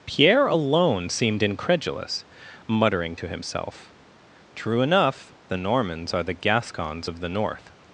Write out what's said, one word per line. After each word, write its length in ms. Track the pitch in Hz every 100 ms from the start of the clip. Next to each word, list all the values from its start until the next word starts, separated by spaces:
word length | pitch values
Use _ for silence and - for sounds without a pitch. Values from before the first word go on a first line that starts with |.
Pierre 420 | - - 147 254 262
alone 640 | 160 139 156 175 98 85
seemed 340 | - 117 107
incredulous, 800 | 104 101 - 175 - 71 - - - - - - -
muttering 480 | 110 110 95 82
to 120 | 82 87
himself: 640 | 87 85 - - - - - - - - - -
"True 260 | - 110 117
enough, 540 | 135 190 143 - - - -
the 80 |
Normans 580 | 92 92 123 98 82 85
are 80 | 92
the 140 | 85
Gascons 760 | 87 104 113 - - 80 80 82
of 140 | 85
the 80 | 87
north!" 420 | 95 101 - - - -